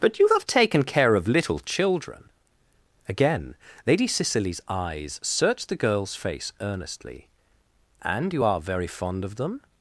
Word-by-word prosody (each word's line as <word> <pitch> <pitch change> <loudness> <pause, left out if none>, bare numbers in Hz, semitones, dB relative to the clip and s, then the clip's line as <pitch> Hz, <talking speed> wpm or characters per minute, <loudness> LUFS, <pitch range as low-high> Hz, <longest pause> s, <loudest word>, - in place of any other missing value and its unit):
"But - - +3
you 405 0 +8
have 435 -2 +4
taken 220 - +5
care 135 -3 +4
of 100 -2 +1
little 160 +8 +2
children?" 185 -2 -2 0.8
again 65 -3 0 0.3
Lady 255 - +4
Cicely's 110 - 0
eyes 75 -7 -6
searched - - +1
the - - -2
girl's 100 -2 -1
face - - -6
earnestly 100 -2 -9 0.8
"and 185 +4 -2
you 140 -7 +1
are 100 -6 +2
very 90 +1 -4
fond 90 +3 -6
of 100 +2 -10
them?" 235 - -5
105 Hz, 145 wpm, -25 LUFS, -, 0.8 s, you